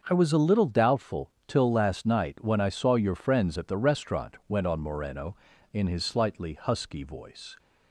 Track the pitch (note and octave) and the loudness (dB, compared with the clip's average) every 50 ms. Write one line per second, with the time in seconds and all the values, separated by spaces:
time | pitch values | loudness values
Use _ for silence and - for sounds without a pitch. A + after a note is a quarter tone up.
0 | _ - F3+ F3 F3 D3+ D#3+ D#3 D3+ D#3+ G3+ A#3 G#3 C3+ G#2 A#2+ A2+ A#2+ C#3 C3 | _ 0 2 2 4 4 4 2 4 4 4 4 4 2 4 2 4 4 2 0
1 | - - G2 D2+ C#2 _ _ _ _ - - C3+ B2+ A#2+ A#2 A2+ G#2 G2+ F#2+ - | -2 -8 -8 -8 -8 _ _ _ _ 0 2 2 4 4 4 2 2 2 0 0
2 | - A2+ A#2 A2 F2+ C#2+ - - - G#2+ A2 G2+ G2+ G2 - - - B2+ B2 A#2+ | 0 0 0 0 0 -4 -8 -6 -2 0 0 2 0 0 -2 0 2 2 2 2
3 | G#2 G2 F2+ - - - C3 B2+ G2 F2 D#2+ F2 E2 - F#2+ G2 A#2+ C#3+ D3 - | 2 0 -2 -2 -2 0 2 2 2 0 -2 -6 -6 -6 -4 0 0 0 0 0
4 | - - G2+ D2+ B1 - - - _ _ G2+ G2+ F2+ F2+ E2 D#2+ D2+ D2+ D2+ D2 | -4 -6 -6 -6 -6 -10 -16 -20 _ _ -4 -2 0 -2 -2 -2 -4 -6 -6 -6
5 | D2 C#2+ C2+ C#2 C#2+ D#2+ - _ _ _ _ _ _ _ - G#2 G2+ F2+ F2 E2+ | -6 -8 -8 -8 -10 -10 -12 _ _ _ _ _ _ _ -4 -2 -2 -2 -2 -2
6 | E2+ - - B2 A2+ G#2+ - - F2+ E2 D2+ - - - A#2+ - - - - - | -4 -4 -2 0 -2 -2 -2 -6 -10 -10 -10 -6 -4 -4 -4 -4 -4 -12 -12 -12
7 | C#2 C#2 D2 B1+ - F2 - - - - - _ _ _ _ _ _ _ | -12 -12 -14 -16 -16 -18 -20 -20 -20 -20 -20 _ _ _ _ _ _ _